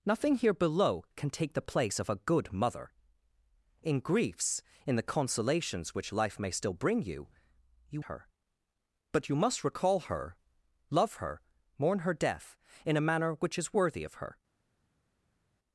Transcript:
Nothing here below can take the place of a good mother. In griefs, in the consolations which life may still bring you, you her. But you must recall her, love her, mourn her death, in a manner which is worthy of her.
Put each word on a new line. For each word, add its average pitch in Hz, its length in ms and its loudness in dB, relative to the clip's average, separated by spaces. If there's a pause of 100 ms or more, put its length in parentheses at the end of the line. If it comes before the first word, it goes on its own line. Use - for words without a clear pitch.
Nothing 254 300 2
here 226 220 4
below 156 480 2 (120)
can 143 140 -2
take 156 240 -4
the - 160 -4
place 120 300 0
of 101 100 -2
a 107 60 0
good 143 360 0
mother. 113 400 -2 (920)
In 147 160 0
griefs, - 640 0 (240)
in 131 80 2
the 113 100 0
consolations 123 880 -2
which - 180 -6
life 104 280 -2
may 101 100 -2
still 95 240 -2
bring 180 300 0
you, 73 240 -8 (600)
you 147 160 -8
her. - 240 -10 (840)
But 151 160 0
you 143 80 0
must 214 280 0
recall 185 380 0
her, 78 360 -6 (540)
love 180 240 2
her, 73 260 -6 (380)
mourn 180 200 2
her 170 140 -2
death, 127 420 -2 (300)
in 156 120 2
a 151 100 2
manner 165 260 0
which 170 240 -2
is - 160 -6
worthy 175 300 2
of - 120 -10
her. - 220 -10 (1400)